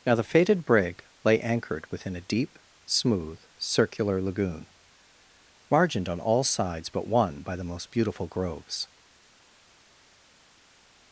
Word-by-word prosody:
Now, 120 Hz, -2 st, +5 dB
the 115 Hz, -, 0 dB
fated 175 Hz, -, +4 dB
brig 100 Hz, -8 st, +2 dB, 0.2 s
lay 110 Hz, 0 st, +5 dB
anchored 115 Hz, 0 st, -4 dB
within 95 Hz, -2 st, -8 dB
a 90 Hz, 0 st, -12 dB
deep, -, -, -2 dB, 0.3 s
smooth, 85 Hz, -10 st, +2 dB, 0.2 s
circular 100 Hz, -4 st, +2 dB
lagoon, 95 Hz, -4 st, -4 dB, 1.0 s
margined 145 Hz, -, +3 dB
on 85 Hz, 0 st, -5 dB
all 115 Hz, +6 st, +2 dB
sides 90 Hz, -11 st, +3 dB
but -, -, -6 dB
one 70 Hz, -, +1 dB
by 95 Hz, -, -7 dB
the 95 Hz, -, -9 dB
most 85 Hz, 0 st, -8 dB
beautiful 105 Hz, -6 st, -2 dB
groves. 85 Hz, -4 st, -5 dB
100 Hz, 125 wpm, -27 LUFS, 85-115 Hz, 1.0 s, Now